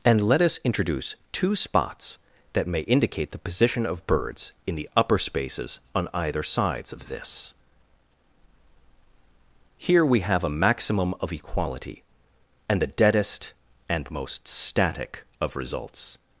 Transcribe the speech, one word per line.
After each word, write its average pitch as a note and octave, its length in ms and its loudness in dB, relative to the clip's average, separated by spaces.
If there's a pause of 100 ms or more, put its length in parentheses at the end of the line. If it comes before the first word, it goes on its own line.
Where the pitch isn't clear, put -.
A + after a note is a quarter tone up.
And A2+ 180 6
let A#2+ 200 4
us F3 220 4
introduce E2+ 520 -2 (160)
two G3 240 0
spots - 600 0 (360)
that F2+ 140 0
may E2+ 140 0
indicate A2+ 500 0
the - 60 -10
position A#2 480 0
of F2+ 220 -6
birds B1+ 460 -2 (120)
in E2+ 100 -4
the D2+ 200 -8
upper A2+ 220 4
spaces C2+ 640 -4 (140)
on F2+ 200 0
either D#2 300 -2
sides F2 480 -2
of - 160 -12
this. - 460 -8 (2250)
Here F3 280 4
we B2 140 6
have F#2 240 2
a E2 60 0
maximum F#2 720 0
of F2+ 100 -4
equality D2+ 720 -4 (680)
and G2 120 2
the D2+ 60 0
deadest G#2 680 2 (360)
and D#2 200 -4
most - 380 -8
static - 760 -2 (140)
of D#2 160 -2
results. C2 640 -8 (220)